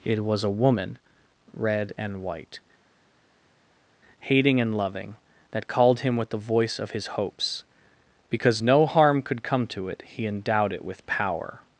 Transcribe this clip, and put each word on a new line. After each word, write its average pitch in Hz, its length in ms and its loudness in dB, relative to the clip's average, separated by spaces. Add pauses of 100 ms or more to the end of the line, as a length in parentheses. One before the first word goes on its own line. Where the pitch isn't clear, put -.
It 107 220 0
was 107 180 0
a 107 60 0
woman, 110 480 2 (580)
red 107 400 -2
and 101 280 -8
white, 85 360 -10 (1600)
hating 135 420 4
and 110 160 -2
loving, 101 400 -6 (340)
that 110 160 -6
called 123 320 4
him 127 160 0
with 117 140 -2
the 110 80 -4
voice 113 420 0
of 104 120 -8
his - 160 -6
hopes. - 560 -6 (640)
Because 113 340 2
no 135 240 6
harm 147 360 4
could 120 220 -6
come 127 240 0
to 92 200 -8
it - 200 -10
he 110 200 -6
endowed 104 440 0
it - 120 -8
with - 220 -10
power. - 560 -4 (180)